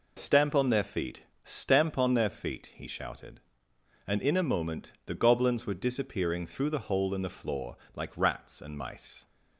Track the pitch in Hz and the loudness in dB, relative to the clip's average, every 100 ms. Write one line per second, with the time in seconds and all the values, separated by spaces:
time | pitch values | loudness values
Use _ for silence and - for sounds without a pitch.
0 | _ - - 143 147 143 135 110 98 85 | _ -6 4 4 6 2 4 2 2 -4
1 | 65 - - _ - - - 139 160 - | -4 -8 -20 _ -6 -4 4 4 4 2
2 | 127 123 107 - 82 64 - - - - | 2 4 2 0 -6 -6 -12 -14 -12 -8
3 | 64 60 55 - _ _ _ _ _ _ | -8 -10 -14 -18 _ _ _ _ _ _
4 | - 101 135 180 165 98 82 80 - - | -4 0 2 0 2 0 0 -4 -8 -18
5 | - 87 117 120 127 120 - 95 123 123 | -8 2 4 6 4 0 -4 -2 -2 -2
6 | 135 101 87 87 85 - 147 147 - 98 | -4 -2 0 0 -4 -4 -2 -2 0 0
7 | 98 95 92 - - 69 62 - - - | 0 0 -4 -6 -4 -4 -6 -12 -16 -8
8 | 80 - 90 69 - - 73 73 60 - | -8 2 2 2 -4 -6 -4 -8 -8 -8
9 | - - - _ _ | -12 -12 -18 _ _